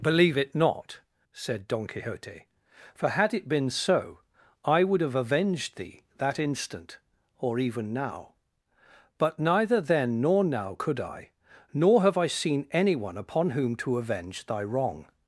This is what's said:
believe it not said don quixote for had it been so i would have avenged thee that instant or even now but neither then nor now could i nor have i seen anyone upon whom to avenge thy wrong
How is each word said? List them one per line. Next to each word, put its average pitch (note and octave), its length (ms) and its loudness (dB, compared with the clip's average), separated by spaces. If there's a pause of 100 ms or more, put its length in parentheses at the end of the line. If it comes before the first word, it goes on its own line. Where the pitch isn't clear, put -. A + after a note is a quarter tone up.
believe D#3+ 340 4
it C#3 200 -2
not - 460 0 (300)
said G#2 360 -8
don A2 180 -4
quixote G#2 640 -12 (480)
for D3+ 140 0
had G3+ 260 2
it G3 120 -6
been C3+ 220 0
so B2 520 0 (440)
i D#3+ 180 4
would F#3+ 180 2
have C#3+ 120 -2
avenged C#3+ 640 -2
thee F2+ 240 -14 (160)
that C3+ 220 -2
instant C3+ 580 -6 (400)
or A#2+ 220 -2
even A#2 340 -4
now A#2+ 400 -8 (840)
but D#3 200 0
neither G3+ 400 2
then C#3 400 2
nor F#3 240 4
now G#2 340 -2
could C3+ 240 -2
i - 300 -10 (420)
nor F#3 300 6
have F#3+ 140 4
i F3 100 2
seen C#3+ 440 -2
anyone D3 460 0
upon D#3+ 320 -2
whom B2 280 0
to B2 200 -2
avenge G2 480 -6
thy G#2 180 -4
wrong G#2 440 -4 (200)